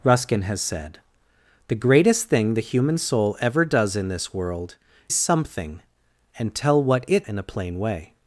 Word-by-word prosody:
Ruskin 125 -4 +3
has 95 -1 -4
said, 75 -3 -6 0.7
"The - - -2
greatest 160 - +5
thing 110 0 +2
the 115 - 0
human 135 +7 0
soul 110 -10 0
ever 150 +8 +2
does 110 -11 +1
in 100 -2 -3
this 90 -1 -6
world 90 -2 -7 0.3
something, 95 - -1 0.6
and 110 -2 -5
tell 145 +2 +3
what 130 -2 +1
it 195 +1 +1
in 100 -2 -7
a - - -6
plain 90 -2 -8
way. 105 -6 -6
110 Hz, 165 wpm, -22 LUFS, 95-140 Hz, 0.7 s, greatest